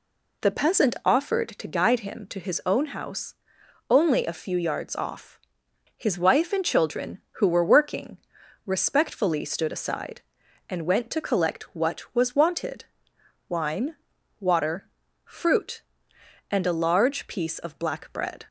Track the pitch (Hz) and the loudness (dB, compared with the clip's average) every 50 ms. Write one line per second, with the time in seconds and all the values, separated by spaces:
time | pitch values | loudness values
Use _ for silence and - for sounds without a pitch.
0 | _ _ _ _ _ _ _ _ - 202 202 - 262 320 381 - 311 240 - - | _ _ _ _ _ _ _ _ 0 0 0 2 0 0 4 4 2 2 2 0
1 | - 180 208 269 277 - - - - - - - - 160 151 170 175 214 254 233 | 2 2 2 2 2 0 -2 -2 -2 -4 -8 -12 -12 -6 -2 0 2 2 2 0
2 | 208 180 - - - - - 190 - 202 175 - - 180 196 247 311 277 226 170 | -2 -10 -10 -10 -12 -10 -10 -8 -6 -6 -6 -4 0 0 2 2 0 -2 -6 -8
3 | - - 196 - - - - _ _ _ _ _ - - _ _ _ _ 233 285 | -8 -8 -8 -10 -10 -10 -16 _ _ _ _ _ -20 -20 _ _ _ _ 4 6
4 | 339 339 254 180 - - 160 - - 202 180 180 170 160 147 147 - - - - | 6 6 2 2 2 -2 -6 -6 -4 -2 -2 0 0 0 -2 -4 -6 -6 -6 -4
5 | 156 - - - - - - _ _ _ _ _ _ _ _ _ _ _ _ _ | -4 -6 -6 -10 -16 -20 -20 _ _ _ _ _ _ _ _ _ _ _ _ _
6 | - 220 170 180 175 185 214 302 339 - - 392 370 - - 175 165 156 - - | -2 -2 -2 4 4 4 4 4 2 0 -2 -2 -2 2 2 2 2 2 -2 -6
7 | - - 180 - _ _ _ - 214 180 170 175 175 170 226 294 294 - - - | -8 -8 -10 -14 _ _ _ 0 2 2 4 2 4 6 6 4 4 2 -8 -10
8 | - - - - _ _ _ - - - _ _ _ 202 190 180 - - - 277 | -10 -12 -18 -20 _ _ _ -20 -20 -20 _ _ _ -4 -4 -2 -4 0 0 0
9 | 330 - - - 226 180 160 147 - - - - 160 151 - - - - - - | 0 0 -2 -2 0 0 0 -2 -4 -6 -4 -4 -4 -4 -4 -6 -6 -6 -6 -6
10 | - - - - _ _ _ _ _ _ _ _ _ - 196 175 160 160 180 233 | -6 -10 -12 -14 _ _ _ _ _ _ _ _ _ -8 -6 -4 0 0 0 0
11 | 233 - - 311 - - 254 190 160 160 - - - - _ 160 160 160 175 - | 0 -2 -6 -6 -2 0 0 2 2 0 -2 -6 -18 -14 _ -2 -2 -2 -2 -4
12 | - - _ 233 247 240 - 277 302 349 349 - - - - 220 - _ _ _ | -14 -4 _ 0 0 2 4 4 4 4 2 -2 -6 -8 -8 -10 -16 _ _ _
13 | _ _ _ _ _ _ _ _ _ _ 175 170 156 151 156 185 247 311 320 _ | _ _ _ _ _ _ _ _ _ _ -4 -2 -2 -2 -2 -2 -4 -4 -6 _
14 | _ _ _ _ _ _ _ _ 196 185 175 165 - 156 165 196 _ _ _ _ | _ _ _ _ _ _ _ _ 0 2 2 2 2 0 -4 -6 _ _ _ _
15 | _ _ _ _ _ - - - - 339 302 196 - - - - _ _ _ _ | _ _ _ _ _ -20 -16 -2 2 2 2 2 2 -4 -16 -16 _ _ _ _
16 | _ _ _ _ - - - _ _ _ - 196 175 185 170 165 165 165 170 190 | _ _ _ _ -20 -20 -20 _ _ _ -2 0 0 0 0 0 2 2 4 4
17 | 226 277 285 - - - - 196 165 160 - - - 160 - _ 170 160 147 - | 4 2 0 -4 -12 -8 -6 -4 -4 -4 -6 -8 -10 -12 -8 _ -4 -4 -4 -4
18 | - - _ - - - - - - - | -10 -12 _ -6 -6 -6 -8 -12 -18 -20